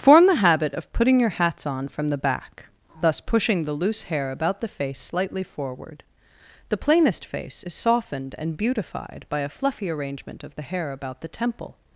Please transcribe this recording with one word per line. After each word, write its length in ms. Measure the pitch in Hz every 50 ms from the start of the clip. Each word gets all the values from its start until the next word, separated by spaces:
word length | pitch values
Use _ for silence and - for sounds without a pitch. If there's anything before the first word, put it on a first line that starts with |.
Form 240 | - 269 294 330 349
the 160 | 381 359 226
habit 320 | 202 175 160 151 156 147 -
of 180 | 147 - _ -
putting 260 | - 233 254 262 254
your 180 | 240 214 -
hats 300 | - 175 170 - - -
on 200 | 147 135 131 135
from 220 | - - - 151 147
the 80 | 147
back, 460 | 139 131 139 127 - - - _ - - - _ _ _ _ - 165 165
thus 180 | 165 151 -
pushing 440 | - - - 226 - - 208 175 156
the 80 | 151 147
loose 280 | 147 170 208 220 -
hair 300 | - - 170 147 139 131
about 280 | 135 147 160 170 196 -
the 80 | 233
face 320 | 214 - - 147 135 131 -
slightly 440 | - - - 175 196 190 - 190 180
forward. 580 | - _ - 139 131 127 139 - - 151 147 - _ _ _ _ _ _ _ - - - _ _ _
The 80 | 214
plainest 460 | 196 - 294 311 349 330 254 170 - -
face 400 | - - 139 - 139 - - -
is 80 | 175 -
softened 640 | - - 233 233 240 - - - 135 135 135 -
and 220 | - 156 165 156 151
beautified 680 | 208 233 - 220 180 - - 131 - - - 143 - _
by 80 | 151 147
a 100 | 143 143
fluffy 400 | - - 262 277 - - 208 175
arrangement 540 | 160 147 143 139 139 135 - - - - -
of 120 | 139 _
the 60 | -
hair 300 | 143 - 185 185 165 143
about 300 | 135 131 - 131 127 _
the 80 | - 165
temple. 480 | - - 233 240 220 - - - - _ _ _ _